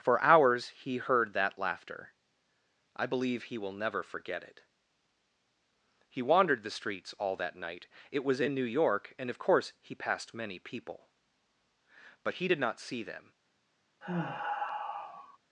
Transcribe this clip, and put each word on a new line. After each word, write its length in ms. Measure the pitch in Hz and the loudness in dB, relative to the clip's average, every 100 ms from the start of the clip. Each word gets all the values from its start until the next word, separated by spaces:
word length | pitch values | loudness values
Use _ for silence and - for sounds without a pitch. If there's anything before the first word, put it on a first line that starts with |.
For 180 | - 117 | 4 4
hours 500 | 135 160 131 123 - | 8 10 10 4 -4
he 280 | - 139 123 | -12 -6 -6
heard 360 | - 127 107 | 2 2 4
that 260 | 98 98 - | 2 0 0
laughter. 540 | 95 87 - 82 - _ _ _ _ _ _ _ _ | -4 -4 -10 -16 -16 _ _ _ _ _ _ _ _
I 100 | - | -6
believe 380 | 123 131 127 120 | -2 0 0 -4
he 160 | - 117 | -6 -8
will 120 | 98 | -6
never 300 | 98 110 101 | -4 -2 -2
forget 420 | - 85 - 85 | -6 -10 -8 -8
it. 200 | - - _ _ _ _ _ _ _ _ _ _ _ _ _ _ _ | -10 -20 _ _ _ _ _ _ _ _ _ _ _ _ _ _ _
He 140 | - | -6
wandered 400 | 123 175 180 127 | 4 4 6 2
the 80 | 104 | -2
streets 420 | - 113 95 - - | -8 -8 -8 -10 -6
all 160 | 101 | -4
that 200 | 92 87 | -2 -6
night. 300 | 85 85 87 - - - | -6 -10 -10 -16 -20 -6
It 140 | 143 | -2
was 160 | 135 131 | 0 2
in 140 | 143 | 0
New 100 | 135 | 0
York, 480 | 123 123 151 101 - - | -2 2 2 2 -4 -10
and 100 | 127 | -8
of 80 | 117 | -4
course 360 | - 156 - _ | 2 2 2 _
he 140 | - | -16
passed 400 | 127 117 95 - | -8 -4 -4 -6
many 240 | 113 110 90 | -10 -10 -10
people. 520 | - 120 - 85 _ _ _ _ _ _ _ _ _ - - _ | -12 -12 -10 -14 _ _ _ _ _ _ _ _ _ -20 -20 _
But 120 | 107 | -6
he 120 | - | -4
did 160 | 180 165 | 0 2
not 180 | 120 - | 0 -4
see 240 | - 123 | -8 -8
them. 300 | 92 82 98 _ _ _ _ _ _ _ - 175 - - - - - - - - - - - _ _ | -8 -12 -16 _ _ _ _ _ _ _ -6 -4 -4 -6 -6 -4 -6 -6 -8 -10 -14 -18 -20 _ _